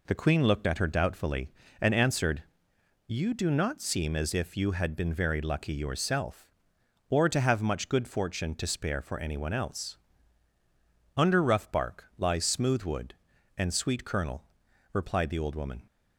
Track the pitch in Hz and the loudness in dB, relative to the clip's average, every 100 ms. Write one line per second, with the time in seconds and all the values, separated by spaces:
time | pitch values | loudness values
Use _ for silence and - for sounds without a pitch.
0 | - 98 156 160 123 104 - 82 85 82 | -4 0 4 4 4 4 0 0 0 2
1 | 90 - 82 69 65 _ - - 110 110 | 0 0 -4 -2 -6 _ -20 -2 0 4
2 | 127 - 82 76 - _ _ _ _ _ | 2 2 0 -2 -8 _ _ _ _ _
3 | - 113 202 233 175 143 208 311 - - | -8 -4 -2 0 2 2 0 -2 -4 -2
4 | 78 80 78 90 85 - 98 90 87 78 | 0 0 0 -2 -2 -2 -2 0 -2 0
5 | 85 80 85 78 78 73 - 73 73 64 | -2 0 0 0 -2 -4 -4 -4 -4 -4
6 | - 135 71 - _ _ _ _ _ _ | -2 -4 -4 -12 _ _ _ _ _ _
7 | _ 135 165 147 127 113 110 98 - 131 | _ 2 4 4 2 4 2 0 0 0
8 | 117 - 92 - 80 76 90 - 80 69 | 0 -4 -4 -2 -6 -4 -6 -4 -4 -4
9 | - - 78 71 76 117 85 - - - | -6 -6 -4 -4 -4 -4 -6 -8 -12 -14
10 | _ _ _ _ _ _ _ _ _ _ | _ _ _ _ _ _ _ _ _ _
11 | _ - 170 180 143 107 - 82 60 - | _ 2 4 4 4 2 2 -2 -2 -8
12 | - - 90 85 - - 123 127 92 69 | -20 -4 0 0 0 0 0 0 -2 -4
13 | 62 - _ _ _ - 90 - - 123 | -6 -16 _ _ _ -2 -2 0 -2 -4
14 | - 101 80 64 _ _ _ _ _ 101 | -2 -2 -2 -6 _ _ _ _ _ -4
15 | - 95 80 82 76 76 69 64 - _ | 0 0 0 0 -2 -4 -6 -8 -14 _
16 | _ | _